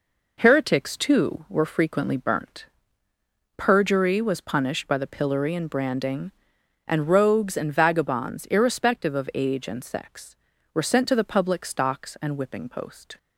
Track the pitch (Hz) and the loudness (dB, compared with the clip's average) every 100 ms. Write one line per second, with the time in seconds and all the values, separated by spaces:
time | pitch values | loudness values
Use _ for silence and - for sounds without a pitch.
0 | _ _ _ - 226 294 - 147 - - | _ _ _ 4 6 6 4 0 0 -6
1 | - 269 131 - - 190 156 - 160 - | 2 2 2 -4 -6 -2 0 0 0 0
2 | 139 135 120 104 - - - _ _ _ | -2 -2 0 -2 -4 -20 -20 _ _ _
3 | _ _ _ _ _ - - 196 196 190 | _ _ _ _ _ -2 4 4 4 2
4 | 185 196 226 175 - 147 131 - - 135 | 2 0 -2 -4 -2 -2 -2 -4 -2 -4
5 | 139 - 143 139 143 175 160 139 135 131 | -4 -4 -2 0 -2 -4 -4 -4 -4 -4
6 | 135 135 180 _ _ _ _ _ - 160 | -4 -6 -10 _ _ _ _ _ -4 -2
7 | 151 190 208 220 202 - 151 147 165 165 | 4 4 4 2 0 -4 -2 2 4 2
8 | 143 123 113 - - 196 247 - 240 240 | -2 -2 -4 -10 -2 0 0 0 -2 0
9 | 160 139 135 - 135 135 - 117 - - | -4 -4 -4 -4 -2 -4 -6 -10 -8 -10
10 | - - - _ _ _ _ 160 151 240 | -10 -20 -20 _ _ _ _ -4 2 2
11 | 254 240 202 208 180 175 - - 131 131 | 2 0 2 0 0 -4 -4 -2 -2 -2
12 | - - 151 143 131 - - - - - | -12 -8 -6 -6 -6 -8 -10 -10 -12 -16
13 | _ - _ | _ -20 _